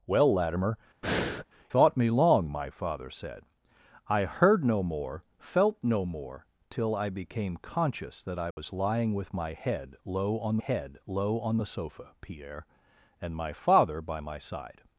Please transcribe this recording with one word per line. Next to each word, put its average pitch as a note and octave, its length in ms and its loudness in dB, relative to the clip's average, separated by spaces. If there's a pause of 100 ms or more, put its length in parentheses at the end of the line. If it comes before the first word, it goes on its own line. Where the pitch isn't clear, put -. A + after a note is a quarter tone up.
"Well, A#2+ 260 6
Latimer, F2+ 440 2 (880)
thought D3 300 4
me A#2 140 4
long," B2 380 6
my D2 220 -6
father C#2+ 400 -6
said... A#1+ 320 -12 (640)
I G#2 180 2
heard F#3 380 6
no A2 200 2
more, D2+ 420 -4 (120)
felt G#3 460 0
no A2 220 2
more, C#2+ 420 -8 (220)
till A2 260 -2
I G#2 140 -2
became F#2+ 480 -6
conscious - 640 -4
that F2+ 160 -6
I F2 120 -4
was D#2 260 -10
lying G#2+ 400 0
with G2+ 180 -4
my D#2+ 220 -4
head D2 500 -6
low G2 340 0
on A2 200 0
head D2 480 -4
low G2+ 340 -2
on A2+ 200 0
the A2+ 100 0
sofa, - 540 -10
Pierre, D2 460 -12 (540)
and E2+ 140 -6
my D#2+ 180 -4
father G#2 480 4
by D#2+ 200 -6
my D2+ 180 -10
side. C2+ 440 -12 (160)